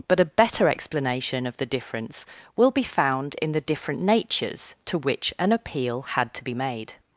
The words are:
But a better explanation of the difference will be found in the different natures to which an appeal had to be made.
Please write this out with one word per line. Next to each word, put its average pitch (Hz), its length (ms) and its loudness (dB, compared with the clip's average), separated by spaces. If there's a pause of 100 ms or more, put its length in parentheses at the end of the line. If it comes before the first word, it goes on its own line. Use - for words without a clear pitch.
But 185 120 4
a 180 60 6
better 208 440 4
explanation 131 800 -2
of 123 120 -6
the 135 80 -2
difference 117 600 -6 (300)
will 254 160 6
be 269 100 2
found 139 540 0
in 156 160 -2
the 151 80 0
different 147 420 -4
natures - 720 0 (120)
to 180 120 -2
which 131 400 -2
an 185 140 4
appeal 127 500 -2
had 123 320 -2
to - 100 -8
be 123 100 -6
made. 120 400 -6 (220)